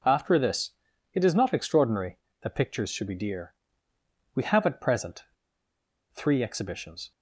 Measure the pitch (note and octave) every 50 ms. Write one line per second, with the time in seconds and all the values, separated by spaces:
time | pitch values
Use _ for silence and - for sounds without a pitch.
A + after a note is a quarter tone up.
0 | - C3 C3+ D3 - - F#3 D3+ C3 G#2+ - - - - _ _ _ _ _ _
1 | _ _ _ F#3+ F3+ F#3 D#3 G#3 C4 C4 - C#3+ - - - D#3 C#3 A#2 A2 G2+
2 | F#2 F2+ - _ _ _ _ _ - B2 - - C3 - - - G#2+ - - -
3 | G#2+ G2 F#2+ F#2 G#2 G2+ G2 F2+ E2+ - _ _ _ _ _ _ _ _ _ _
4 | _ _ _ _ _ _ _ C3+ - - - G#3+ - E3+ C#3 - - - B2 -
5 | - F2+ - - - _ _ _ _ _ _ _ _ _ _ _ _ _ _ _
6 | _ _ _ - - D3+ C#3+ C3 A#2 G#2+ - - G2+ F2+ F2 - - F2 D#2+ -
7 | - - _ _